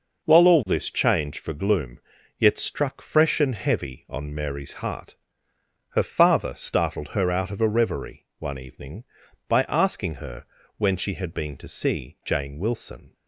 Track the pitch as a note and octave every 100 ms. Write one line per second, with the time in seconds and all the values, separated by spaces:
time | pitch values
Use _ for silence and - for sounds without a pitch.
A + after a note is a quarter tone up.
0 | _ _ - D#3+ F3 E3 G2+ E2 - -
1 | B2+ F#2 D2 - - D2+ G2 G2 B1+ A#1+
2 | _ _ _ _ G#2+ - - - C3+ -
3 | - D3+ D#3 - C#3 A#2 D3 A2 C2+ C2
4 | _ B1+ D2 D2+ D2 C#2+ D2 - A2+ D2
5 | - - _ _ _ _ _ _ _ A2
6 | - - F3 D#3+ C2+ - - G#2 E2 -
7 | D2+ G#2 F2+ F2+ F2+ G2+ A2 A2 A2 D2+
8 | A#1+ C#2+ _ _ D2 C#2 C2 - C#2 F#2
9 | - _ _ _ _ A#2 - D3 F#3 -
10 | F2 D2 C#2+ A#1+ - _ _ _ G2 F#2
11 | - D#2+ F2+ E2 D2+ C#2+ - - C#3+ E2+
12 | B1+ _ - D2 C#2 C#2+ G#2 A#2+ - -
13 | C#2 _